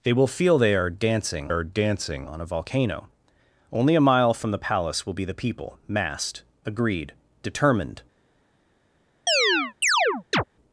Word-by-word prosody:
They 120 -1 +2
will 135 +2 +4
feel 170 +6 +3
they 110 -6 +4
are 90 -2 +1
dancing 105 -6 -2
are 85 0 -1
dancing 100 -5 -3
on 80 +3 -12
a - - -7
volcano; 100 +8 -3 0.6
only 140 +9 +3
a 145 -4 +6
mile 125 -3 +5
from 115 -1 -5
the 100 - -2
palace - - -2
will - - -6
be 95 - -5
the 95 0 -9
people, 120 -3 -7
massed, - - -3 0.2
agreed, 105 - -3 0.3
determined. - - 0
105 Hz, 135 wpm, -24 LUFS, 90-125 Hz, 0.6 s, a